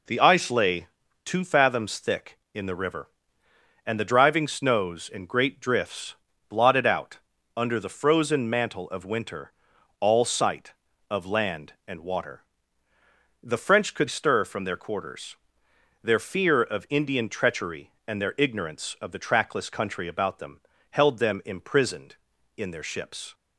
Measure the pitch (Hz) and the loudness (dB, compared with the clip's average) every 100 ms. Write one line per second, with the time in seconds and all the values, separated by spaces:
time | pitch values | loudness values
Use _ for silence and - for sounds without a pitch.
0 | - 110 143 180 - 120 98 87 87 _ | -6 6 6 6 4 2 2 0 -6 _
1 | _ _ - 180 180 147 135 123 107 - | _ _ -4 -4 2 4 4 2 -4 -4
2 | - 92 - _ _ - 95 90 92 80 | -2 -4 -6 _ _ -8 -6 -4 -6 -8
3 | - _ _ _ _ _ _ _ - 110 | -14 _ _ _ _ _ _ _ -6 -4
4 | 104 123 143 160 151 - 135 113 92 85 | 2 6 6 4 -4 -2 2 2 0 -8
5 | - 104 90 123 139 - 127 117 85 - | -12 -12 -4 0 0 -2 -2 0 -2 -8
6 | - - _ _ _ 104 120 131 120 85 | -14 -16 _ _ _ 4 4 6 2 0
7 | - - _ _ _ - 117 117 117 - | -4 -20 _ _ _ -4 -2 -2 -4 -2
8 | 143 160 147 147 117 120 117 98 87 92 | 2 2 2 0 0 -2 -2 -6 -8 -10
9 | 92 113 110 80 69 _ _ _ _ _ | -6 -6 -6 -12 -14 _ _ _ _ _
10 | 101 113 120 - 104 76 - _ _ _ | 2 4 2 0 0 -2 -14 _ _ _
11 | _ 101 92 107 104 80 71 _ - 87 | _ -6 -2 -2 -2 -6 -14 _ -14 -12
12 | 85 92 76 69 _ _ _ _ _ _ | -6 -6 -6 -16 _ _ _ _ _ _
13 | _ _ _ _ 117 117 - 202 - - | _ _ _ _ -4 -4 4 4 4 -2
14 | 143 - 156 120 95 101 92 87 - 101 | -2 0 2 2 2 -4 -6 -6 -6 -8
15 | 78 - - - _ _ _ _ _ _ | -8 -14 -16 -18 _ _ _ _ _ _
16 | 107 110 - 190 185 139 110 104 - 143 | 0 0 0 0 4 4 2 -2 -2 -2
17 | 143 131 110 - 123 - 90 78 - _ | 0 -2 -4 0 0 0 -8 -8 -14 _
18 | - 104 98 - 143 110 82 76 - - | -8 -4 -4 0 -2 0 -6 -8 -12 -10
19 | 95 95 - 117 104 101 - - 104 - | -12 -10 0 0 0 -6 -8 -6 -6 -4
20 | 87 80 98 - 71 73 _ _ _ - | -8 -2 -4 -4 -16 -16 _ _ _ 2
21 | 147 120 113 98 - 92 - 143 123 82 | 2 4 0 0 -6 -12 0 0 0 -4
22 | 67 - _ _ _ - 95 80 - 98 | -14 -20 _ _ _ -10 -8 -8 -8 -8
23 | - - - - _ | -10 -12 -16 -20 _